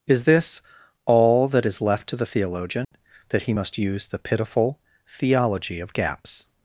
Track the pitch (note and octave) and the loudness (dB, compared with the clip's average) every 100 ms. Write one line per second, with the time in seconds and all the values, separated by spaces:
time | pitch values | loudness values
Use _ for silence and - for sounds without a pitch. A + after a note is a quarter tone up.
0 | - C3 B2+ D#3+ - - _ _ _ _ | 2 2 6 4 2 -4 _ _ _ _
1 | - A#2 A2+ A#2+ C3+ C3+ A2+ - G#2 G#2 | 4 6 6 4 2 2 0 -2 -2 -2
2 | - B2 A#2 A2+ F#2+ F2 F2+ A#2+ B2+ _ | -4 -6 -4 -2 -2 -4 -6 -6 -8 _
3 | _ _ _ G#2 - G#2 F#2+ - G2+ G2 | _ _ _ -4 0 -2 -2 -4 -4 -4
4 | - - - A2+ A2 - A#2 C#3+ _ _ | -6 -10 -4 -4 -2 0 -2 -4 _ _
5 | _ - C3 C3 A#2+ G2 - F2 F2 - | _ -4 0 2 0 -2 -6 -10 -8 -4
6 | E2 C#2 - - - _ | -4 -6 -6 -6 -8 _